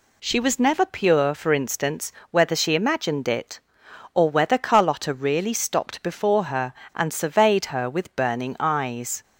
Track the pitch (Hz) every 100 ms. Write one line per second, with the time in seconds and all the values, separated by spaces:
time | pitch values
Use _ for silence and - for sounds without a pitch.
0 | _ _ - 240 254 247 254 311 370 -
1 | 185 156 143 147 160 147 127 - 143 156
2 | - - - 175 165 165 - 160 233 320
3 | - 147 123 117 - - _ _ - -
4 | - - 160 147 156 254 - 220 175 147
5 | - 131 139 151 202 226 - 165 - -
6 | 175 - 208 208 156 135 127 - - -
7 | 165 - 156 208 214 196 - 135 123 156
8 | - - 127 117 127 - 156 151 131 120
9 | 120 - _